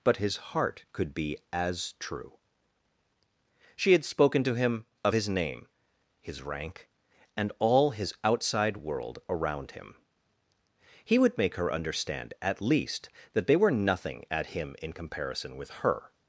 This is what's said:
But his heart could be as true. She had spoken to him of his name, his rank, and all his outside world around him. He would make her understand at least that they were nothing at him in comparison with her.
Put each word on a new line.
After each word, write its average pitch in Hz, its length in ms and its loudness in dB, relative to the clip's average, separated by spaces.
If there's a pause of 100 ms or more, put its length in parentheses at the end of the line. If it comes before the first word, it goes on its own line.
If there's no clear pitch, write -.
But 120 140 4
his 101 200 -2
heart - 560 -4
could 78 200 -2
be 76 240 -4 (160)
as 87 460 -4
true. - 380 -12 (1400)
She - 160 4
had 170 140 6
spoken 139 380 4
to 127 120 2
him 120 300 0 (180)
of 101 100 4
his 104 180 2
name, 80 380 -2 (540)
his 69 200 -10
rank, 73 460 -8 (480)
and 101 240 -2
all 127 320 6
his 101 220 -6 (100)
outside 110 540 0
world 69 420 -6 (100)
around 76 420 -2
him. 50 240 -16 (1080)
He 233 140 4
would 254 200 4
make 98 180 2
her 87 160 0
understand 76 720 -4
at 98 200 -2
least 117 480 -2 (240)
that 104 140 0
they 143 80 6
were 196 160 4
nothing 98 580 0
at 78 180 -2
him 73 340 -6
in 80 120 -8
comparison 71 600 -8
with 69 140 -12
her. - 420 -2 (180)